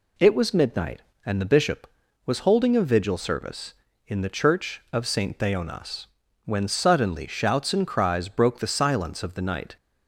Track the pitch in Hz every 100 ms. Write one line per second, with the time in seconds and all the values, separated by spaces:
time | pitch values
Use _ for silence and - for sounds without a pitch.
0 | _ _ 196 233 233 180 131 - 82 -
1 | _ _ - 101 95 147 - 80 - _
2 | _ _ - 123 185 233 247 240 160 110
3 | 98 87 - 73 - - - _ _ _
4 | _ 101 95 - 147 180 - - _ 120
5 | 120 - 98 - 101 95 80 - - -
6 | - _ _ _ - 104 98 - 180 170
7 | 104 80 69 - 110 135 - 196 185 -
8 | 92 87 92 - 120 - 110 - 143 127
9 | 82 - 92 95 95 85 - - _ _